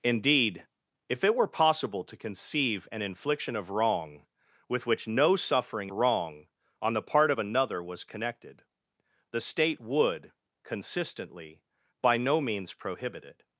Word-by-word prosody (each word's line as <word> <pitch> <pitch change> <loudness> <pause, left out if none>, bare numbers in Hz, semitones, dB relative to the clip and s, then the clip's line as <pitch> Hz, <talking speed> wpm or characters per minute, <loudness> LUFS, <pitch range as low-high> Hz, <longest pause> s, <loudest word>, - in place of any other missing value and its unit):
Indeed, 120 -1 +4 0.4
if 125 - -3
it 210 +3 +6
were - - +4
possible 155 - +2
to - - -16
conceive 110 - -2
an 110 -2 -5
infliction 115 +9 -3
of 100 -4 -5
wrong 85 -8 -1 0.4
with - - -2
which - - 0
no 140 +11 +5
suffering 110 - -1
wrong 80 -10 0 0.3
on 110 +1 +1
the 110 - 0
part 150 0 +4
of 145 - +2
another 110 -3 0
was 90 0 -9
connected, 120 +2 -8 0.7
the 115 0 -2
state 160 -2 +1
would, 125 +6 0 0.3
consistently, 80 -2 -7 0.4
by 120 -1 +5
no 140 +6 +2
means 105 -8 -4
prohibit - - -7
it. - - -22
115 Hz, 140 wpm, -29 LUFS, 100-140 Hz, 0.7 s, it